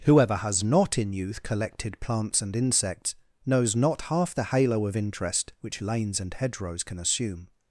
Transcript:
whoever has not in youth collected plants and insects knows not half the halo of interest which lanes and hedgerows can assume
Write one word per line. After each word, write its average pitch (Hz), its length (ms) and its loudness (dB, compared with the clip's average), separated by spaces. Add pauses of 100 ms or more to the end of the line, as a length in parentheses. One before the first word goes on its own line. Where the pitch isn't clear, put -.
whoever 127 320 8
has 107 260 -2
not 156 340 2
in 101 160 -2
youth 95 300 -6
collected 101 560 -4
plants 110 420 -2
and 101 140 -6
insects 117 600 0 (300)
knows 123 300 2
not 139 280 2
half 170 300 0
the 117 120 -2
halo 117 420 2
of 98 80 -4
interest 104 680 -4
which - 200 -10
lanes 107 380 -2
and 92 140 -6
hedgerows 92 500 -4
can - 140 -8
assume 90 520 -4 (200)